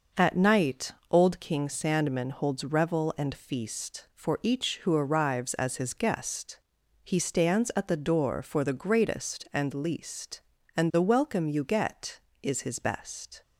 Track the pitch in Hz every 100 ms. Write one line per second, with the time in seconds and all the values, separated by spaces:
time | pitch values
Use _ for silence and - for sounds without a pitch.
0 | _ - 180 180 196 220 147 - - -
1 | _ 175 180 175 - 147 143 - 156 156
2 | 147 131 127 139 147 135 135 151 165 165
3 | 156 - 143 131 - 131 110 - - -
4 | - _ - 151 220 254 - - - 156
5 | 139 156 147 123 123 - 127 - 127 -
6 | 226 - - - - - _ _ _ _
7 | - 180 - - 165 202 233 - - 165
8 | 147 165 131 65 - 156 139 131 180 226
9 | 208 - - - - 143 143 139 160 156
10 | - - - - _ _ _ - 165 170
11 | 180 247 294 190 156 147 139 214 156 -
12 | - - _ _ - 135 131 123 117 98
13 | - - - - _